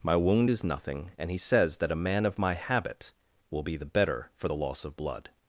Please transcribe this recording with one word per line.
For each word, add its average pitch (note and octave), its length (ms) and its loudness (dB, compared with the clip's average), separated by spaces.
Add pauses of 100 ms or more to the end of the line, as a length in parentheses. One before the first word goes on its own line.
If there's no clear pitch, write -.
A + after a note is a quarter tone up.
My E2 120 4
wound G2+ 340 4
is A#2+ 160 0
nothing, D2 540 -4
and E2 120 -6
he F2+ 80 -2
says F2+ 400 2
that E2 140 0
a D#2+ 40 0
man F#2+ 300 0
of G2+ 120 0
my F#2 160 0
habit - 580 -4 (400)
will D2+ 120 -4
be D#2+ 160 -4
the D2 80 -8
better D2 500 0
for - 140 -4
the D2 80 0
loss C#2+ 300 -4
of D2 120 -10
blood. C#2+ 320 -8 (200)